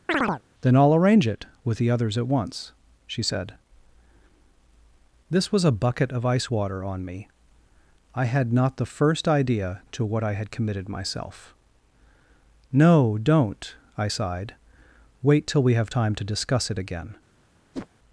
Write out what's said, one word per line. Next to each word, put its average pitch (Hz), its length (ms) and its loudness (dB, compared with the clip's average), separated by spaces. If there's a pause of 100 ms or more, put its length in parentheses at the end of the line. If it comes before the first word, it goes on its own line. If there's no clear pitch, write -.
(600)
"Then 127 140 4
I'll 143 200 6
arrange 185 320 6
it 104 180 -6 (180)
with 113 140 -2
the 117 140 0
others 117 260 -2
at 120 100 -4
once," 127 460 -4 (320)
she - 180 -8
said. 95 300 -6 (1800)
This 185 220 -2
was 190 140 2
a 156 60 6
bucket 123 400 0
of 123 140 -6
ice 123 260 0
water 95 340 -2
on 95 200 -6
me. 92 240 -12 (880)
I 127 120 -2
had 120 280 0
not 127 240 2
the 127 80 -2
first 156 420 0
idea 123 540 0 (100)
to 113 140 -4
what 110 180 -2
I 104 100 -2
had 104 160 -6
committed 101 380 -4
myself. - 680 -10 (1160)
"No, 135 460 6
don't," 117 560 0 (240)
I 107 100 -2
sighed. 98 480 -6 (680)
"Wait 147 260 2
till 143 160 0
we 123 100 4
have 113 160 0
time 107 280 0
to - 80 -8
discuss 110 460 -4
it 101 80 -4
again." 92 380 -10 (960)